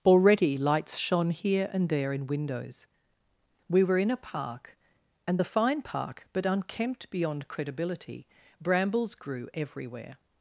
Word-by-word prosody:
Already 185 Hz, -5 st, +8 dB
lights 145 Hz, +3 st, +1 dB
shone 170 Hz, -2 st, +2 dB
here 195 Hz, +3 st, 0 dB
and 185 Hz, -3 st, 0 dB
there 140 Hz, -3 st, 0 dB
in 140 Hz, 0 st, -4 dB
windows. 145 Hz, -2 st, -5 dB, 0.8 s
We 185 Hz, +2 st, +7 dB
were 185 Hz, -1 st, +3 dB
in 200 Hz, +4 st, +3 dB
a 255 Hz, -, +1 dB
park, -, -, -9 dB, 0.5 s
and 180 Hz, +1 st, +1 dB
the 185 Hz, -, +2 dB
fine 250 Hz, -, +1 dB
park, -, -, -7 dB
but 190 Hz, 0 st, -1 dB
unkempt 225 Hz, +6 st, -2 dB
beyond 155 Hz, -6 st, -3 dB
credibility; 150 Hz, -, -6 dB, 0.3 s
brambles 195 Hz, +6 st, +1 dB
grew 130 Hz, -3 st, -8 dB
everywhere. 125 Hz, -6 st, -8 dB
175 Hz, 140 wpm, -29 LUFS, 145-195 Hz, 0.8 s, Already